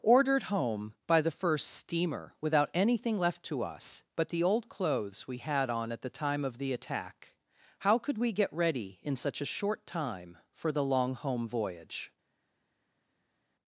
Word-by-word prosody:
Ordered 270 Hz, +3 st, +7 dB
home 110 Hz, -, -1 dB
by 165 Hz, -1 st, +6 dB
the 165 Hz, -, +2 dB
first 160 Hz, -2 st, 0 dB
steamer, 170 Hz, -2 st, -3 dB
without 150 Hz, -2 st, +4 dB
anything 225 Hz, +4 st, +3 dB
left 175 Hz, -2 st, +1 dB
to -, -, -3 dB
us -, -, -7 dB
but 165 Hz, -, +1 dB
the 170 Hz, -1 st, 0 dB
old 210 Hz, +6 st, +3 dB
clothes 110 Hz, -, -2 dB
we 125 Hz, -1 st, -5 dB
had 135 Hz, 0 st, 0 dB
on 115 Hz, -1 st, -1 dB
at 115 Hz, -, -6 dB
the 130 Hz, -, -5 dB
time 145 Hz, +1 st, -1 dB
of 130 Hz, -3 st, -3 dB
the 135 Hz, 0 st, -1 dB
attack, 125 Hz, -, -6 dB, 0.4 s
how 210 Hz, +4 st, +5 dB
could 265 Hz, 0 st, -3 dB
we 235 Hz, +1 st, +2 dB
get 205 Hz, -1 st, +2 dB
ready 135 Hz, -, 0 dB
in 145 Hz, -2 st, -1 dB
such 140 Hz, +3 st, -3 dB
a -, -, -1 dB
short 210 Hz, +6 st, -2 dB
time 95 Hz, -, -5 dB
for 160 Hz, -, -2 dB
the 145 Hz, -1 st, +1 dB
long 130 Hz, -2 st, +2 dB
home 125 Hz, -3 st, -2 dB
voyage? 100 Hz, -8 st, -4 dB
150 Hz, 170 wpm, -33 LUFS, 125-185 Hz, 0.4 s, Ordered